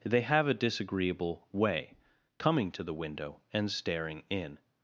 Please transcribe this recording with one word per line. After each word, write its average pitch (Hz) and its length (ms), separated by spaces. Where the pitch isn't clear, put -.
They 113 180
have 147 260
a 135 60
disagreeable 92 960
way 98 440
coming 143 340
to - 120
the 82 100
window 76 480
and 104 180
staring 80 600
in. 85 280